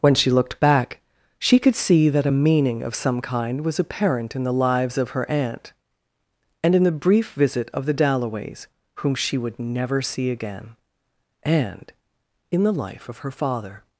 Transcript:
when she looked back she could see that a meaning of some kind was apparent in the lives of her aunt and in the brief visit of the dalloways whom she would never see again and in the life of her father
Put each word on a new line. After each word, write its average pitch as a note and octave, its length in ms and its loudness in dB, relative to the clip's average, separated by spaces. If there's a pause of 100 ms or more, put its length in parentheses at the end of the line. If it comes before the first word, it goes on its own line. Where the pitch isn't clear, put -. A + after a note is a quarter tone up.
when C#3+ 140 6
she - 140 2
looked B2 300 0
back C#3+ 400 2 (400)
she - 180 4
could B3+ 180 4
see D#3 340 4
that C#3+ 180 0
a C#3+ 40 2
meaning C#3 520 2
of A#2+ 120 -8
some B2 280 -2
kind A#2+ 400 -4
was D#3 160 -2
apparent C3+ 580 -2
in C3 80 -2
the B2+ 80 -2
lives B2+ 460 0
of - 120 -2
her - 200 -4
aunt C3 420 -4 (920)
and F3 120 4
in F3+ 80 6
the F3+ 100 4
brief G3 400 2
visit B2+ 400 0
of C3+ 140 -4
the D3 80 0
dalloways B2+ 720 -2 (300)
whom C3+ 180 -2
she - 240 -4
would A#2 200 -6
never B2 440 -4
see B2+ 280 -4
again A2 460 -8 (680)
and B2 500 -2 (580)
in F3 120 0
the G#3 100 2
life A#2+ 360 -8
of A#2+ 100 -12
her C#3 120 -8
father A2+ 540 -6 (160)